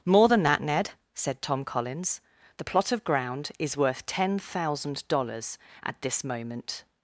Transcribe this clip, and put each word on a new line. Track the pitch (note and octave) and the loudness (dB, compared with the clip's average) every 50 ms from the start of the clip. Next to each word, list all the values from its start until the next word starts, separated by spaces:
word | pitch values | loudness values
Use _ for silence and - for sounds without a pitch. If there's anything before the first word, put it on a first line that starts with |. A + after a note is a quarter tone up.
| _ | _
"More | F3+ F#3+ G3+ A3+ A#3 | 6 8 8 8 8
than | A#3+ A3 E3 | 6 6 6
that, | D3+ D3 - | 4 2 2
Ned," | - D3+ D3 E3 G#3 - - _ _ _ _ | 0 0 0 0 0 -2 -8 _ _ _ _
said | - - C#3+ C3 _ | -6 -4 -4 -4 _
Tom | - - C#3 C3 - | -2 -2 -2 -2 -2
Collins, | - - B2+ A#2+ B2 C3 E3 F3+ - - - _ _ _ _ _ - _ | -4 -4 -4 -4 -4 -6 -6 -6 -6 -8 -8 _ _ _ _ _ -20 _
"the | - | -12
plot | - - - F3+ - - | -10 2 2 2 2 2
of | B3 G#3+ _ | -4 -2 _
ground | - D3+ C3+ B2+ B2 B2+ C#3 D3+ - - | 0 0 0 0 -2 -6 -8 -8 -10 -6
is | _ D#3+ C#3+ - | _ -4 -4 0
worth | C#3+ C#3+ C3 B2+ - - | 2 2 2 2 0 -8
ten | - - - F#3+ F#3+ G3 G3 | -6 -2 0 0 0 0 -2
thousand | - - - F#3 E3 D#3 D3 C#3 - D3 C#3+ - - | -4 -6 -6 -2 -2 -2 -2 -2 -4 -6 -6 -6 -2
dollars | _ D#3+ C#3 B2+ A2+ A2 A2+ A2+ - - _ - - - - - | _ 0 0 0 -2 -6 -8 -10 -12 -14 _ -18 -20 -20 -10 -10
at | - - _ | -10 -8 _
this | - C3 - - | -4 -4 -4 -4
moment. | - C#3 B2 A#2 A#2 A#2 A#2 A#2+ - - - - - _ _ _ | -4 -4 -6 -6 -6 -8 -8 -8 -8 -10 -12 -12 -16 _ _ _